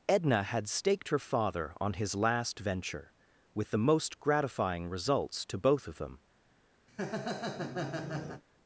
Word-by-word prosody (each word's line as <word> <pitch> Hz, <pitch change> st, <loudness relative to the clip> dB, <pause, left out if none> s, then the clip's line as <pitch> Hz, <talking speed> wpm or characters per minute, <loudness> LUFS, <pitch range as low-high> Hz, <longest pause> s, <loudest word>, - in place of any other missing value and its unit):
Edna 145 Hz, -, +5 dB
had 110 Hz, 0 st, -2 dB
staked 195 Hz, -, +2 dB
her 145 Hz, -2 st, +3 dB
father -, -, -1 dB
on 100 Hz, +1 st, 0 dB
his 100 Hz, -3 st, -2 dB
last 115 Hz, +3 st, +2 dB
venture, 95 Hz, -3 st, -4 dB, 0.4 s
with 105 Hz, 0 st, -3 dB
the -, -, +2 dB
most 155 Hz, +9 st, +4 dB
gratifying 115 Hz, -12 st, +1 dB
results 90 Hz, 0 st, 0 dB
to -, -, -5 dB
both 135 Hz, +6 st, +4 dB
of 80 Hz, -1 st, -11 dB
them. 65 Hz, -4 st, -9 dB
110 Hz, 125 wpm, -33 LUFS, 95-140 Hz, 0.4 s, Edna